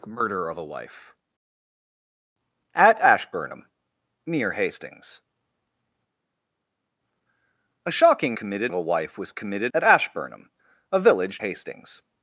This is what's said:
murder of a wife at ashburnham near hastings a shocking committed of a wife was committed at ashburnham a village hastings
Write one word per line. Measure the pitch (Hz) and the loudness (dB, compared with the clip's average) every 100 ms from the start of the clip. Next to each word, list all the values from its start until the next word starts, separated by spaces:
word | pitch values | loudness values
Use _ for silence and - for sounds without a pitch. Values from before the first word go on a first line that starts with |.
murder | 110 117 110 98 82 | -16 -4 -4 -2 -4
of | 82 | -8
a | |
wife | 78 69 58 - - _ _ _ _ _ _ _ _ _ _ _ _ _ _ _ _ | -10 -12 -12 -18 -20 _ _ _ _ _ _ _ _ _ _ _ _ _ _ _ _
at | - 202 226 | 4 4 6
ashburnham | 139 104 - 87 69 - _ _ _ _ _ _ | 4 4 0 -8 -8 -12 _ _ _ _ _ _
near | - 165 104 | -6 -4 -2
hastings | 90 92 - 76 - - - _ _ _ _ _ _ _ _ _ _ _ _ _ _ _ _ _ _ _ _ _ _ _ _ _ _ | -2 -4 -4 -16 -18 -20 -20 _ _ _ _ _ _ _ _ _ _ _ _ _ _ _ _ _ _ _ _ _ _ _ _ _ _
a | 175 | -8
shocking | - 330 294 139 | 4 6 6 0
committed | 113 104 101 120 | -4 -6 -4 -2
of | |
a | 87 | -2
wife | 82 85 78 - | 0 -2 -2 -10
was | 92 | -12
committed | - 104 101 117 | -10 -8 -6 -2
at | 165 | 0
ashburnham | 196 180 - - 67 - - _ _ _ _ | 6 4 4 -8 -10 -14 -20 _ _ _ _
a | 190 | 2
village | 202 101 95 - | 4 4 0 -4
hastings | 107 82 - - - - _ _ | -8 -8 -14 -16 -18 -20 _ _